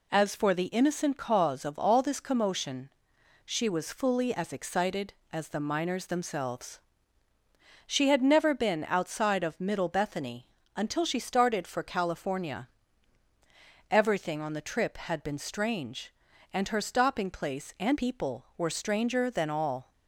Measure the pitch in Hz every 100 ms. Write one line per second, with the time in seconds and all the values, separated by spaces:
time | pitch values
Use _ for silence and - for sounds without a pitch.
0 | _ 202 202 - 208 180 185 214 285 -
1 | 294 269 - 214 160 131 147 151 190 240
2 | 269 262 - 254 202 185 - 131 135 _
3 | _ _ _ _ - - 226 165 151 -
4 | 262 247 247 - 165 131 - 185 185 190
5 | 202 _ _ 160 156 151 147 151 170 185
6 | - 175 170 151 127 123 - - _ _
7 | _ _ _ _ _ _ _ - - -
8 | 277 277 269 302 311 269 226 160 - 180
9 | 180 - 214 190 165 - 185 202 175 190
10 | 160 175 131 120 - _ _ - 220 -
11 | 339 240 - 247 247 214 - - - 180
12 | 175 165 196 185 170 110 131 _ _ _
13 | _ _ _ _ _ _ - - _ 208
14 | 214 196 - 151 151 151 - - 180 -
15 | - 160 147 143 - - 214 220 135 -
16 | - _ _ _ _ 185 196 214 - 247
17 | 262 254 190 - 156 135 - - 208 294
18 | 247 - 147 120 _ - 165 - - 208
19 | 233 254 247 214 156 151 156 127 - _